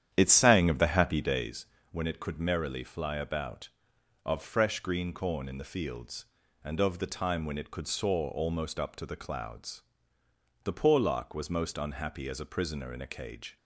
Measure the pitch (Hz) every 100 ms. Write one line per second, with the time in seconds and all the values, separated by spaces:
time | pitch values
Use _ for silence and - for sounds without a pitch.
0 | _ - 95 - 123 104 85 71 82 87
1 | 85 78 71 65 57 - - _ _ 82
2 | 80 78 - 76 85 87 76 65 65 -
3 | 78 73 73 76 65 - - _ _ _
4 | _ _ - 78 - 117 107 - - 90
5 | 87 82 92 78 67 67 69 92 73 60
6 | 60 - - _ _ _ 78 80 98 87
7 | 92 - 92 85 78 73 73 - 78 -
8 | 101 87 73 - 80 82 78 - 71 -
9 | 76 80 - 69 55 57 - - _ _
10 | _ _ _ _ _ _ - 87 151 147
11 | 95 62 - 78 73 85 82 73 73 71
12 | 76 - 67 67 73 - 85 76 64 62
13 | 67 - 60 57 - _